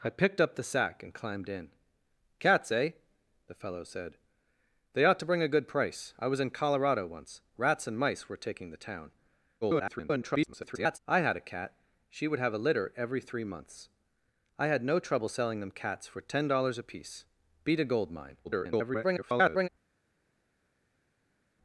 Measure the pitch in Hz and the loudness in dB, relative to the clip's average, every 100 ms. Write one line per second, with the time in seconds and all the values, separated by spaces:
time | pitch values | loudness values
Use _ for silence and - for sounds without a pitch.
0 | 120 - 190 190 160 - 120 131 98 - | -4 2 2 4 2 2 -2 0 0 -2
1 | 92 - 110 101 95 95 82 _ _ _ | -14 -8 -6 -6 -6 -8 -10 _ _ _
2 | _ _ _ _ 175 190 - 113 151 - | _ _ _ _ 4 4 4 2 0 -2
3 | _ _ _ _ _ - 101 90 78 95 | _ _ _ _ _ -10 -8 -8 -8 -10
4 | 87 - _ _ _ _ _ _ _ - | -10 -14 _ _ _ _ _ _ _ 4
5 | 156 180 160 175 156 147 127 143 104 - | 6 4 2 0 4 2 2 0 0 -2
6 | - - 123 135 127 - 147 143 139 117 | -16 -4 -2 0 -2 0 0 2 2 2
7 | 90 82 71 - _ - 131 151 - 110 | -2 -10 -14 -20 _ 0 2 2 -2 0
8 | 139 95 - 98 113 - 90 78 - 82 | 0 0 -8 -8 -6 -6 -10 -12 -10 -10
9 | 76 _ _ _ _ _ 107 90 95 - | -12 _ _ _ _ _ 0 2 0 -6
10 | 80 143 - 143 156 - - - 160 - | -2 -2 0 0 0 -4 -10 -2 -2 -2
11 | - 180 143 87 - 90 92 _ _ _ | 0 2 2 0 -6 -8 -8 _ _ _
12 | _ - 151 143 123 107 131 131 95 - | _ -6 -2 0 0 2 2 2 0 -4
13 | 120 127 - 120 107 85 65 - - _ | -2 -2 -4 -6 -4 -8 -12 -20 -20 _
14 | _ _ _ _ _ - 147 143 123 175 | _ _ _ _ _ -4 0 2 2 0
15 | - 135 107 - 117 110 95 - 107 92 | 2 0 0 0 0 -2 -6 -6 -6 -6
16 | - 98 - 139 147 135 131 120 - 90 | -8 -12 -4 0 2 2 2 -2 -10 -14
17 | - - - _ _ _ - 160 135 120 | -14 -16 -18 _ _ _ 0 2 2 2
18 | 92 82 69 67 - 101 85 110 117 160 | 0 -6 -12 -14 -4 -2 2 0 2 0
19 | 185 180 - 123 180 170 180 _ _ _ | 2 0 0 4 4 4 0 _ _ _
20 | _ _ _ _ _ _ _ _ _ _ | _ _ _ _ _ _ _ _ _ _
21 | _ _ _ _ _ _ | _ _ _ _ _ _